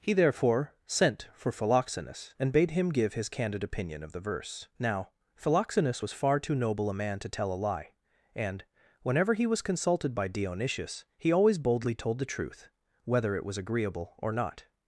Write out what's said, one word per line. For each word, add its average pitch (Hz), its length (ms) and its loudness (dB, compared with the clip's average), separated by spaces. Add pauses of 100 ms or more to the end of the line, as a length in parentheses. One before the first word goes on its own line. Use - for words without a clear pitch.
He 208 120 0
therefore 143 600 4 (140)
sent - 480 0
for - 160 -2
Philoxenus, 107 880 0
and 135 120 0
bade 160 200 4
him 180 200 0
give 117 220 2
his 110 160 -4
candid 104 340 -4
opinion 82 400 -6
of 78 80 -12
the 90 80 -8
verse. 92 480 -6 (120)
Now, 104 320 -2 (240)
Philoxenus 160 680 2
was 107 120 -6
far 143 260 2
too 147 160 -2
noble 107 340 0
a 98 60 -2
man 101 240 -4
to 104 100 -8
tell 98 240 -4
a 92 60 -4
lie: 95 360 -4 (380)
and 95 300 -6 (400)
whenever 175 320 2
he 233 100 2
was 226 160 0
consulted 170 540 0
by 98 140 -2
Dionysius, 95 760 -4 (120)
he 165 160 2
always 196 260 6
boldly 120 380 2
told 117 220 -2
the 135 140 -4
truth, - 360 -8 (340)
whether 117 320 0
it 87 100 -4
was 98 140 -6
agreeable 95 600 -4
or 110 120 -2
not. 110 360 -4 (200)